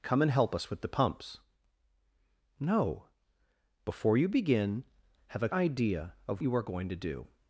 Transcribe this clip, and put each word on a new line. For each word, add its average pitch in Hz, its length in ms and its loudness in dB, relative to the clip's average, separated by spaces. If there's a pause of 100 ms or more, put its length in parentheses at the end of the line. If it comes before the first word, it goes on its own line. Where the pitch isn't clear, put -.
Come 131 200 0
and 151 100 4
help 120 240 2
us - 140 -6
with - 120 -8
the - 60 -8
pumps!" - 500 -2 (1200)
No; 147 500 0 (760)
before 110 320 2
you 151 100 4
begin, 127 560 2 (440)
have 104 160 -4
a 110 80 0
idea 120 640 0 (140)
of 101 160 -4
you 123 120 0
are 117 80 2
going 92 280 -4
to 90 60 -4
do. 71 300 -6 (220)